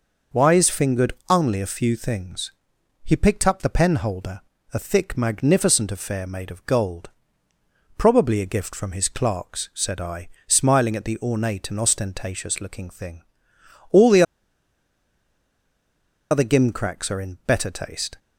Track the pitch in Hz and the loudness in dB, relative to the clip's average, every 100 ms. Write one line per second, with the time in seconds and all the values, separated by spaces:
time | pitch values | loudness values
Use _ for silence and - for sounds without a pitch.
0 | _ _ _ 120 147 180 170 - 139 123 | _ _ _ 2 6 6 4 0 0 2
1 | 123 - - 180 143 98 98 - 117 117 | 0 -2 0 2 2 0 -4 -2 -2 0
2 | - 107 90 - - _ _ _ _ _ | -4 -6 -8 -12 -12 _ _ _ _ _
3 | - 156 208 202 190 190 - - 175 160 | 0 4 4 4 0 2 -2 2 2 2
4 | 107 92 92 95 _ _ _ - - 202 | -2 -6 -10 -14 _ _ _ -8 0 0
5 | 180 - 117 107 135 185 139 - 101 101 | 0 -2 -2 0 2 4 4 0 -2 -6
6 | - 98 92 95 92 90 - 123 98 87 | -6 -8 -6 -10 -10 -12 -2 0 0 -6
7 | - _ _ _ _ _ _ _ _ - | -16 _ _ _ _ _ _ _ _ 2
8 | 214 240 135 104 95 107 - - 98 92 | 4 4 2 -2 -2 -4 -6 -10 -10 -6
9 | - - 123 90 - - - - - 92 | -6 -2 -2 -2 -8 -12 -12 -8 -8 -6
10 | 87 85 87 - - - 135 135 117 110 | -8 -10 -14 -20 0 2 4 4 2 -4
11 | 107 113 120 110 113 98 - 104 113 - | -6 -6 -4 -2 -2 -4 -8 -2 -2 -2
12 | 98 90 95 95 87 - 98 - 90 - | -4 -8 -10 -10 -8 -8 -10 -12 -14 -12
13 | 90 82 _ _ _ _ _ - - 180 | -14 -14 _ _ _ _ _ -20 4 6
14 | 240 196 170 _ _ _ _ _ _ _ | 8 6 4 _ _ _ _ _ _ _
15 | _ _ _ _ _ _ _ _ _ _ | _ _ _ _ _ _ _ _ _ _
16 | _ _ _ 143 117 139 123 - 101 85 | _ _ _ -2 2 4 2 0 -6 -6
17 | - 95 95 87 - 117 - - - - | -8 -6 -8 -8 -2 0 -2 -8 -12 -8
18 | - - _ | -10 -12 _